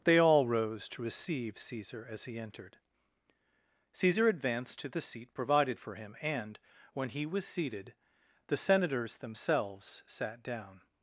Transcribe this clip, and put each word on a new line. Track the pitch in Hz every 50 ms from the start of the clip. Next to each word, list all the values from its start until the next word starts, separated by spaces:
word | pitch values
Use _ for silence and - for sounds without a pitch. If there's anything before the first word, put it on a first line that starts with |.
| _
They | 170 165
all | 165 165 165 156 147 131
rose | 117 117 113 110 107 110 104 - -
to | - -
receive | 117 117 - - - - 165 131 120 110 104 -
Caesar | - - 123 113 98 - - 113 117 117
as | 110 104 -
he | 127 113 113
entered. | 113 107 - - 98 92 - _ _ _ _ _ _ _ _ _ _ _ _ _ _ _ _ _ _ _ _ _ _ _ -
Caesar | - - 185 170 208 226
advanced | 226 202 147 131 127 117 120 127 - - -
to | - 135
the | - 170
seat | - - - 113 117 _ _
provided | - 127 120 143 147 143 127 120 -
for | - 113 98
him, | 92 110 104 107 -
and, | - 151 156 127 107 107 107 - _ _ _ - - - _
when | 139 131 120
he | 104 143 151
was | 156 175 202 190
seated, | - - 185 160 127 107 101 98 - _ _ _ _ _ _ _ _ _ _ _
the | - 151
senators | - - - 190 196 185 156 139 123 117 110 -
themselves | - - 117 110 - - - 160 135 107 101 98 98 - - - - _
sat | - - - 127 107 113 120 117
down. | 131 120 113 101 98 95 92 _ _ _ _